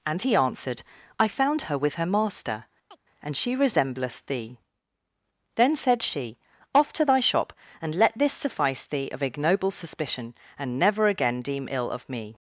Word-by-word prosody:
and 155 Hz, +6 st, -1 dB
he 260 Hz, -4 st, +3 dB
answered, 130 Hz, -2 st, +1 dB, 0.4 s
"I 220 Hz, -, +5 dB
found 280 Hz, +6 st, +1 dB
her 145 Hz, -2 st, -2 dB
with 145 Hz, +1 st, -1 dB
her 165 Hz, 0 st, -1 dB
master; 185 Hz, -, -1 dB, 0.6 s
and 150 Hz, -1 st, -5 dB
she 245 Hz, -, +1 dB
resembleth 130 Hz, -, 0 dB
thee." 125 Hz, -2 st, -6 dB, 1.0 s
Then 255 Hz, +7 st, +4 dB
said 245 Hz, -5 st, +2 dB
she, 120 Hz, -, -2 dB, 0.3 s
"Off 290 Hz, +1 st, +5 dB
to 310 Hz, -, +2 dB
thy 265 Hz, -1 st, +5 dB
shop 250 Hz, -, +2 dB, 0.3 s
and 160 Hz, -1 st, -4 dB
let 225 Hz, +4 st, +4 dB
this 285 Hz, -1 st, +3 dB
suffice 135 Hz, -, -1 dB
thee 140 Hz, -2 st, -3 dB
of 130 Hz, -, -9 dB
ignoble 160 Hz, +9 st, +1 dB
suspicion 145 Hz, -9 st, -3 dB, 0.2 s
and 130 Hz, -2 st, -4 dB
never 210 Hz, +3 st, +4 dB
again 125 Hz, -12 st, +1 dB
deem 140 Hz, 0 st, -4 dB
ill 125 Hz, -3 st, -2 dB
of 125 Hz, -, -8 dB
me." 110 Hz, -4 st, -7 dB
155 Hz, 165 wpm, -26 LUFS, -, 1.0 s, I